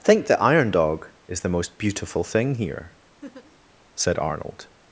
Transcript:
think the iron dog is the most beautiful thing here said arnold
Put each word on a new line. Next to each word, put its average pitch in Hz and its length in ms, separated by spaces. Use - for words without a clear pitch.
think 214 240
the - 140
iron 123 300
dog 80 360
is 90 140
the 95 80
most 87 280
beautiful - 460
thing 127 320
here 87 360
said - 220
arnold - 500